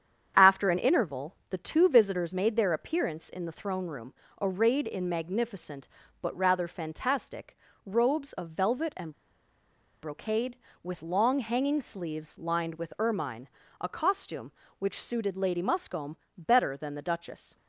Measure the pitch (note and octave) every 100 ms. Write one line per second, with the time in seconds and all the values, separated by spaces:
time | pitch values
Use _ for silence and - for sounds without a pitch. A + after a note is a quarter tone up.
0 | _ _ _ - F#3+ - G3+ F3 B3+ E4
1 | E3+ C3 D3 _ _ F#3+ - D#4 F4 B3+
2 | G3 F3+ E3+ F#3 G#3 G#3+ G3 D#3+ - E4+
3 | A3 D#3 - - E3+ - G3+ F#3 F3+ C#3
4 | A#2 _ - - G3 F#3 A3+ C4+ A#3+ F#3+
5 | F3+ E3+ E3 G3+ A#3 F#3+ - C#3+ - -
6 | - _ - - F#3 F3+ F3 - D#3+ -
7 | B3 C4+ - A2 - _ _ _ - G#3+
8 | B3 D4+ C#4 - E3+ D#3+ F#3+ B3 D#4+ -
9 | E3 - _ _ _ _ _ _ _ _
10 | D#3 D3 - A3 B3 B3 - - F3 F3
11 | E3 F#3 A#3 C#4 G#3 A#3+ C#4 D4 - G3
12 | E3+ D#3 D#3+ - E3 E3+ E3 D#3+ E3 -
13 | A3+ G#3 C#3 A2+ C3 _ - _ - -
14 | E4 - - D3 B2 _ _ _ G3 -
15 | - A#3+ G3+ F#3 F#3+ F3 F#3+ F4 - D#3+
16 | C#3+ D#3+ _ - D#3+ B3 D#3+ C#3 D3+ C#3+
17 | C#3+ E3+ - - - -